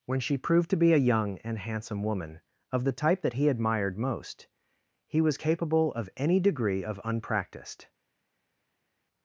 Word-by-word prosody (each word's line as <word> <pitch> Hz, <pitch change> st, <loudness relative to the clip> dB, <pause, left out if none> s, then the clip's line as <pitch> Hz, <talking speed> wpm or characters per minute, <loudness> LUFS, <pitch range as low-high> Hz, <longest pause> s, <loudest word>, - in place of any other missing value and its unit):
When 130 Hz, +1 st, -1 dB
she 135 Hz, +3 st, 0 dB
proved 170 Hz, +5 st, +2 dB
to -, -, +3 dB
be 165 Hz, 0 st, +6 dB
a 140 Hz, -5 st, +5 dB
young 110 Hz, -5 st, +1 dB
and 115 Hz, -1 st, -6 dB
handsome 110 Hz, 0 st, -5 dB
woman, 85 Hz, -7 st, -4 dB, 0.3 s
of 130 Hz, 0 st, -1 dB
the 135 Hz, -, +3 dB
type 155 Hz, +8 st, +1 dB
that 140 Hz, -, -1 dB
he 145 Hz, +4 st, +3 dB
admired 110 Hz, -6 st, 0 dB
most, 120 Hz, -1 st, -5 dB, 0.6 s
he 155 Hz, -, -1 dB
was 155 Hz, -3 st, +2 dB
capable 160 Hz, 0 st, +1 dB
of 115 Hz, -5 st, -6 dB
any 165 Hz, +8 st, +3 dB
degree 120 Hz, -, +1 dB
of 105 Hz, -2 st, -6 dB
unpracticed. 115 Hz, 0 st, -5 dB
125 Hz, 160 wpm, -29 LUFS, 110-155 Hz, 0.6 s, be